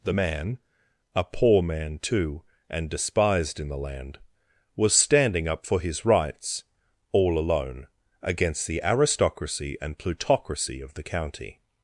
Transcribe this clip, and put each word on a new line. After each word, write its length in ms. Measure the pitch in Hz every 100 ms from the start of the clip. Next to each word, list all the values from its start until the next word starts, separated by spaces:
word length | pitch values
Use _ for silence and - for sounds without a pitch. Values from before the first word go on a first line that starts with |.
The 100 | 98
man, 480 | 98 87 76 87 127 _ _ _ _ _
a 120 | -
poor 360 | - - 123 101
man 380 | 85 78 78 78
too 440 | - 110 80 73 _ _ _
and 220 | 80 80
despised 720 | 78 - - 104 95 76 -
in 80 | 73
the 100 | 71
land, 400 | 69 67 67 - - _ _ _ _
was 180 | - 107
standing 560 | - - 143 131 90 82
up 160 | 80
for 160 | - 95
his 240 | 85 76
rights, 600 | 113 101 76 - - - _ _ _ _ _
all 260 | 101 92 80
alone, 480 | 82 80 65 64 - _ _ _
against 460 | - 90 87 76 -
the 160 | 80
aristocracy 960 | 87 120 147 - 87 - 78 - 71 -
and 180 | 76 78
plutocracy 840 | 92 82 - 135 - 76 - 65
of 140 | 67
the 100 | -
county. 560 | - 90 78 - 55 - _ _